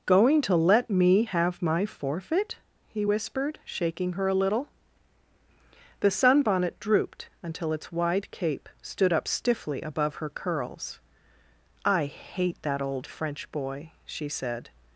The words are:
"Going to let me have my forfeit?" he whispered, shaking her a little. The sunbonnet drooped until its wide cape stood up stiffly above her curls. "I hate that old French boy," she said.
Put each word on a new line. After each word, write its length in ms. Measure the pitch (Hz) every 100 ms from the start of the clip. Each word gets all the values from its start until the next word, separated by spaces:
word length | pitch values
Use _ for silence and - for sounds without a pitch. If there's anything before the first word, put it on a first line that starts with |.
"Going 360 | - 185 240 311
to 120 | 233
let 340 | 170 165 220 -
me 340 | 185 180 190
have 380 | 226 175 175 175
my 240 | 165 165 202
forfeit?" 720 | - 135 165 185 349 427 - _ _ _
he 160 | 214
whispered, 560 | 208 214 - 262 277 302
shaking 480 | - - 170 - 185
her 140 | 175 190
a 60 |
little. 360 | 190 190 220 294 _ _ _ _ _ _ _ _ _ _ - - _
The 120 | 202
sunbonnet 680 | - 254 285 240 185 180 -
drooped 500 | 208 202 123 - - _
until 320 | 170 160 160
its 180 | 156 -
wide 380 | 170 170 185 -
cape 380 | - 170 143 - _
stood 300 | - - 185
up 160 | 165 -
stiffly 540 | - - 233 - 139
above 340 | 151 151 151
her 140 | - 151
curls. 720 | - 180 160 123 - - - _ _ _ _ _ _ _ _
"I 220 | 202 190
hate 560 | 143 - - - 180 170
that 200 | 151 139
old 260 | 139 135 131
French 440 | - 156 143 -
boy," 420 | 151 135 139 160 _
she 240 | - - 147
said. 400 | - 127 120 147 _ _